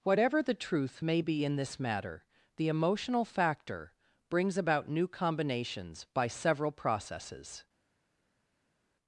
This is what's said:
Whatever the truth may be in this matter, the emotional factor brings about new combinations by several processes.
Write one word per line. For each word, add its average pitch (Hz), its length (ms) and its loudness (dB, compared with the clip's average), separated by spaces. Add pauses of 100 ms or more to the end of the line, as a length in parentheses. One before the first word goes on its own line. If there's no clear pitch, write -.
Whatever 240 380 4
the 254 140 0
truth 143 480 -2
may 160 200 2
be 160 240 0
in 143 120 2
this 139 240 -4
matter, 101 440 -2 (340)
the 160 100 0
emotional 202 580 0
factor 113 680 -2 (360)
brings 180 260 0
about 160 320 2
new 165 200 0
combinations 123 1040 -2
by 123 140 2
several 151 420 0
processes. - 960 -4 (1400)